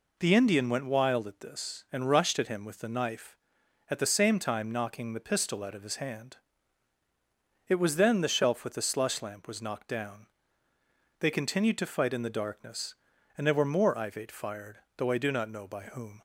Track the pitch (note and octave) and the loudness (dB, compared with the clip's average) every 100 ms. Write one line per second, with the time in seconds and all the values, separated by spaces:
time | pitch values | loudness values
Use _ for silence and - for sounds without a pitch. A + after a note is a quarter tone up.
0 | _ _ E3+ G#3 B3+ D3+ B2 A#2+ B2+ C3+ | _ _ 6 6 8 4 4 0 2 2
1 | C3+ B2 G#2 - - - - - _ C3+ | 4 2 -2 -12 -14 -10 -10 -12 _ -4
2 | C3 D3 F3 - B2 G#2+ G#2 - A2+ A#2+ | 4 4 4 0 -2 -4 -10 -10 -6 -4
3 | A#2+ A2+ - _ _ _ _ _ _ C#3 | -4 -6 -16 _ _ _ _ _ _ -2
4 | C3+ - G#3 G#3 - A2+ A2 A#2 A#2 - | 2 4 4 4 0 -2 -2 -2 -4 -6
5 | A#2 A2+ - G3+ - G#2 G2+ G2+ G#2 - | -8 -8 -2 -2 -2 -4 -8 -12 -12 -8
6 | C#3 A2 B2+ - _ _ _ _ _ _ | -8 -10 -16 -20 _ _ _ _ _ _
7 | _ _ _ _ _ _ _ F3+ E3+ D3+ | _ _ _ _ _ _ _ 2 2 4
8 | G#3+ G#3+ D#3 - B2+ A#2 B2 - - C#3 | 4 4 0 2 2 2 -6 -4 -2 0
9 | C3 - A2 G2+ - G#2 A2 G#2 - A#2 | -2 -2 -8 -12 -14 -10 -8 -10 -6 -6
10 | G#2 G#2 G#2+ _ _ _ _ _ _ _ | -6 -12 -20 _ _ _ _ _ _ _
11 | _ _ D#3+ D3+ C#3+ F#3+ A3 - F3 - | _ _ 0 0 -2 2 2 0 -4 0
12 | B2+ B2+ A#2 A2 G#2 - A2+ - - - | 0 0 -4 -4 -4 -6 -14 -10 -12 -14
13 | _ _ _ - D3 D3 C#3+ D#3+ G#3 A2+ | _ _ _ -2 2 4 2 4 2 2
14 | G#2+ G#2+ A2+ - G#2+ G#2 G#2 A2 _ - | -6 -8 -12 -10 -8 -8 -12 -20 _ -4
15 | B2+ B2 C#3+ C3+ A2 G#2+ G2 G2+ G2 C3 | 0 2 2 0 -4 -8 -10 -12 -10 -12
16 | A2 G#2+ | -14 -14